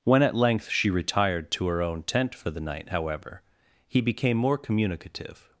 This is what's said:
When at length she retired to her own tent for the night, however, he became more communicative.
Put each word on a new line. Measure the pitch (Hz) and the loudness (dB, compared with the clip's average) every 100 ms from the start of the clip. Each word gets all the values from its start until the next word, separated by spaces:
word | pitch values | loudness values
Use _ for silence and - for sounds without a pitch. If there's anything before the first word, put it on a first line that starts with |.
When | - 131 | 6 4
at | 139 | 4
length | 113 120 110 - | 4 2 2 -2
she | - 104 | -2 0
retired | 90 85 - 101 87 78 | 0 0 0 0 0 -4
to | - 92 | -4 -2
her | 85 | 0
own | 85 82 | -2 -2
tent | - 123 127 | -2 -2 -2
for | - 87 | -4 -6
the | 78 | -6
night, | 78 73 - | -6 -8 -4
however, | 87 80 76 - - _ _ _ _ _ | -4 -2 -6 -10 -18 _ _ _ _ _
he | 127 | 0
became | 117 - 127 117 | 0 0 2 2
more | 127 143 | 2 0
communicative. | - 107 107 82 87 - - - - _ | 0 0 2 -2 -10 -12 -14 -14 -20 _